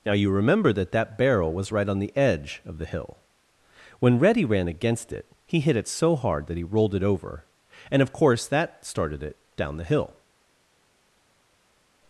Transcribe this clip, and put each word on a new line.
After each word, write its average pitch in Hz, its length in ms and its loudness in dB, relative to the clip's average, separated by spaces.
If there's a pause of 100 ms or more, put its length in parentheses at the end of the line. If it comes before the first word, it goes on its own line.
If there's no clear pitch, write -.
Now 104 80 2
you 101 180 4
remember 127 420 4
that 95 180 -2
that 110 260 -2
barrel 104 360 2
was 98 180 -6
right 104 160 0
on 98 120 -2
the 101 180 -4
edge 90 480 0
of 85 120 -12
the 78 80 -6
hill. - 340 -10 (800)
When 123 200 4
Reddy 208 260 4
ran 98 220 2
against 117 460 -4
it, - 180 -14 (140)
he 170 140 0
hit 143 160 2
it 104 120 -2
so 165 280 0
hard 82 320 -2
that 85 100 -6
he 85 60 -6
rolled 101 320 2
it 90 80 0
over, 90 420 -2 (460)
and 139 100 4
of 131 100 2
course 127 360 2
that - 380 -4
started 76 360 -4
it 73 160 -12 (180)
down 76 220 -6
the 80 60 -10
hill. 135 320 -2 (1900)